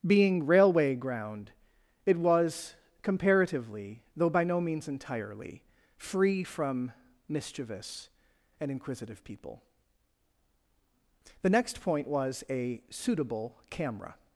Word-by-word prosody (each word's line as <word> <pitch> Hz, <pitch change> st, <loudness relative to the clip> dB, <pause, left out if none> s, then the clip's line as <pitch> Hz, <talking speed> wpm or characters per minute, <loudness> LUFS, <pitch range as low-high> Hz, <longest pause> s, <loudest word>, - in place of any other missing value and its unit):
Being 190 Hz, -5 st, +5 dB
railway 170 Hz, -6 st, +7 dB
ground, 105 Hz, -5 st, -7 dB, 0.6 s
it 190 Hz, -2 st, +6 dB
was, 170 Hz, -1 st, +2 dB, 0.3 s
comparatively, 150 Hz, -, +1 dB
though 170 Hz, +1 st, +2 dB
by 175 Hz, -2 st, +4 dB
no 175 Hz, 0 st, 0 dB
means 160 Hz, -3 st, -3 dB
entirely, 115 Hz, -7 st, -9 dB, 0.3 s
free 195 Hz, -1 st, +1 dB
from 130 Hz, -7 st, -4 dB, 0.4 s
mischievous 140 Hz, -5 st, -8 dB, 0.5 s
and 150 Hz, -2 st, -4 dB
inquisitive 115 Hz, -6 st, -9 dB
people. -, -, -15 dB, 1.8 s
The 190 Hz, -, +4 dB
next 235 Hz, +2 st, +2 dB
point 155 Hz, -6 st, -1 dB
was 135 Hz, -2 st, -2 dB
a 125 Hz, -3 st, -4 dB
suitable 120 Hz, -, -4 dB
camera. -, -, -7 dB
150 Hz, 100 wpm, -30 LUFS, 125-175 Hz, 1.8 s, railway